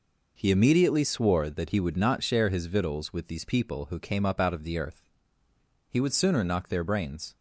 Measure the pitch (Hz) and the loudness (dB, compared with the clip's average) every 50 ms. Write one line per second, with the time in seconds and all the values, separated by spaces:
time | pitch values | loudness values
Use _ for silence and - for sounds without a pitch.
0 | _ _ _ _ _ _ _ _ - 98 95 95 110 135 160 175 180 156 139 151 | _ _ _ _ _ _ _ _ 2 2 4 6 6 6 6 6 4 4 2 0
1 | 139 - - - 117 104 92 82 76 76 73 85 82 - - 104 90 87 78 87 | 0 -2 -2 0 2 4 4 4 2 -2 -4 -6 -4 0 0 0 0 0 0 0
2 | 101 120 135 - - - 123 113 110 98 95 90 85 85 90 104 87 80 73 76 | 0 0 0 0 -2 0 0 2 2 2 0 -2 -4 -2 -2 -2 -2 0 -4 -4
3 | 76 - - 85 82 - 85 80 - - - 123 113 - 73 73 73 - 90 80 | -6 -6 -8 -8 -8 -6 -10 -10 -6 -2 -2 -2 0 -2 -6 -8 -6 -6 -8 -10
4 | - - 104 101 98 98 95 - 95 90 87 78 76 82 82 82 73 76 - _ | -6 -4 -2 0 0 0 0 0 0 0 0 -4 -6 -6 -4 -4 -4 -6 -8 _
5 | _ _ _ _ _ _ _ _ _ _ _ _ _ _ _ _ _ _ - 123 | _ _ _ _ _ _ _ _ _ _ _ _ _ _ _ _ _ _ -2 -2
6 | 135 143 - - - 190 180 127 95 87 90 90 87 _ 98 90 85 85 104 104 | 0 0 0 0 2 2 2 2 0 0 -2 -2 -4 _ -4 -2 0 0 -2 -2
7 | 85 69 69 82 - - _ _ | -2 -6 -8 -12 -14 -16 _ _